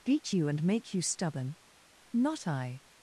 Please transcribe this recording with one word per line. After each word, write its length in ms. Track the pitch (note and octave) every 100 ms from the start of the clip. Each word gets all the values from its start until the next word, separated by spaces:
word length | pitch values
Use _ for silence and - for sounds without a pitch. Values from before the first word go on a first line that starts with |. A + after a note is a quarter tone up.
Beat 300 | - D4 -
you 160 | F#3+ D3
and 160 | D3
make 320 | E3+ A3 -
you 80 | F#3
stubborn? 540 | - - E3+ C#3 C3 D#3 - - - - -
Not 340 | A#3 C4+ D#4 -
I. 360 | C#3 B2+ C3 - -